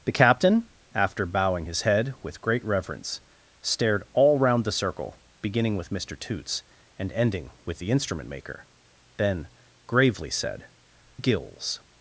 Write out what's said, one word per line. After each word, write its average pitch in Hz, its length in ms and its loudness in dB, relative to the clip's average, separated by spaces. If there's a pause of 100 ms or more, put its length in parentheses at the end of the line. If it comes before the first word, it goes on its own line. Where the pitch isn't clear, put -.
The - 80 0
Captain, 185 540 6 (300)
after 98 320 0
bowing 92 400 0
his 80 180 -6
head 117 400 2
with 78 180 -12
great 117 240 -2
reverence, 92 560 -4 (400)
stared 107 520 0
all 139 260 6
round 123 240 4
the 107 80 0
circle, 85 460 -4 (240)
beginning 110 360 0
with 87 140 -6
Mister 90 240 -6
Toots, - 480 -8 (340)
and 98 140 -6
ending 98 400 -2 (140)
with 87 160 -6
the 90 100 -4
Instrument 87 380 -2
maker; 71 380 -12 (500)
then 95 320 0 (400)
gravely 117 420 2
said: - 360 -8 (500)
"Gills! - 640 -4 (200)